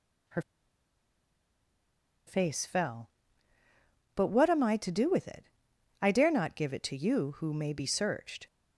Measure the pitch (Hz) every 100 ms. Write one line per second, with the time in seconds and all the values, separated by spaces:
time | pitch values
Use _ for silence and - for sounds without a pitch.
0 | _ _ _ - - _ _ _ _ _
1 | _ _ _ _ _ _ _ _ _ _
2 | _ _ - 196 175 - - 185 156 117
3 | 113 _ _ _ _ _ _ _ _ _
4 | _ - 185 214 320 330 233 214 - 175
5 | 294 381 - - _ _ _ _ _ _
6 | 202 202 311 285 160 - 147 135 - 135
7 | 175 262 139 147 160 151 151 147 135 -
8 | 208 131 - - - _ _